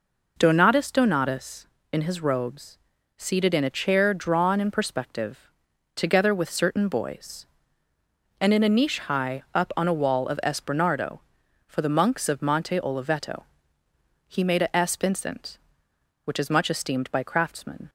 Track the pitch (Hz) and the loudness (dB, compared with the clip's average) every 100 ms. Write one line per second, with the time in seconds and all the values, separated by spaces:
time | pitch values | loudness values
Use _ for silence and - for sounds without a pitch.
0 | _ _ _ _ 165 160 190 269 - - | _ _ _ _ 4 8 8 6 2 2
1 | 240 147 131 131 - - - _ _ 156 | 2 2 0 -4 -10 -20 -20 _ _ -4
2 | 156 180 151 131 123 143 - - _ _ | -2 -2 0 0 -4 -10 -20 -20 _ _
3 | _ _ - 185 185 165 135 - - 190 | _ _ -4 0 2 2 0 -2 2 4
4 | 202 190 - 165 180 196 202 208 208 - | 4 0 0 2 4 2 0 -2 -2 -6
5 | 123 - 110 127 _ _ _ _ _ - | -6 -6 -8 -8 _ _ _ _ _ -6
6 | 170 190 208 196 165 - 175 - 202 127 | 2 4 4 0 -4 -2 -2 0 -2 -2
7 | 69 - - - - _ _ _ _ _ | -4 -10 -16 -20 -20 _ _ _ _ _
8 | _ _ _ _ 196 214 214 214 302 - | _ _ _ _ 2 4 4 2 0 -4
9 | - 139 131 135 _ 170 180 - 170 160 | -4 -2 -2 -6 _ -2 -2 -2 0 0
10 | 139 131 131 147 147 143 - 147 175 139 | 0 0 -2 -4 -4 -4 -4 0 0 0
11 | 101 - _ _ _ _ _ - 151 151 | -6 -10 _ _ _ _ _ -4 0 2
12 | 202 254 - 143 147 151 - 180 - 135 | 2 0 -4 -2 0 -2 -2 -4 -2 -6
13 | 131 156 - - _ _ _ _ _ _ | -2 -4 -4 -12 _ _ _ _ _ _
14 | _ _ _ - 185 175 175 175 175 - | _ _ _ -2 0 0 0 0 0 0
15 | 190 190 - - - - _ _ _ _ | -2 -2 -8 -10 -16 -20 _ _ _ _
16 | _ _ - 147 143 151 - 160 - 131 | _ _ -6 -4 0 0 0 -4 -4 -4
17 | 127 135 - 165 165 - - - 156 | -2 -4 -2 -2 -2 -6 -16 -16 -16